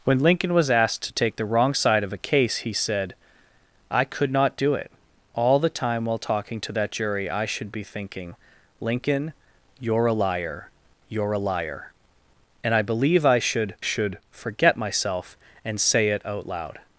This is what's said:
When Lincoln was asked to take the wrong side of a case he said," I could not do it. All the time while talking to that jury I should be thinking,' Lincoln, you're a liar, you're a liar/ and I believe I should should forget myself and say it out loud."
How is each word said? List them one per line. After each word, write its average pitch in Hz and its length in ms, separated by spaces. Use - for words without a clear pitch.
When 135 200
Lincoln 175 300
was 156 180
asked 113 320
to - 100
take 113 220
the 110 100
wrong 117 300
side 110 280
of 95 80
a 101 60
case 131 400
he 113 160
said," 98 400
I 120 120
could 135 280
not 135 260
do 139 160
it. - 160
All 127 240
the 160 100
time 117 360
while 113 120
talking 107 440
to - 100
that 104 200
jury 101 380
I 101 160
should 107 260
be 107 120
thinking,' 95 520
Lincoln, 139 520
you're 117 300
a 113 60
liar, 90 580
you're 104 260
a 101 60
liar/ 87 540
and 113 100
I 113 80
believe 139 460
I 123 100
should 110 420
should 101 400
forget - 440
myself 98 600
and 107 160
say 107 280
it 104 180
out 101 200
loud." 82 320